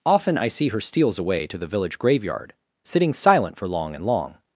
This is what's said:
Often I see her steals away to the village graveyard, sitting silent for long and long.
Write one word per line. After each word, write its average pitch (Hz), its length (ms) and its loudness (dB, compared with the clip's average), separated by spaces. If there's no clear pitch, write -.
Often 180 340 2
I 113 80 0
see 147 220 -2
her 107 120 -2
steals 127 380 0
away 87 260 -2
to 82 140 -12
the 85 80 -8
village 92 320 -4
graveyard, 107 540 -2
sitting 170 300 2
silent 147 420 4
for 98 120 -8
long 82 260 -4
and 76 100 -10
long. 85 340 -4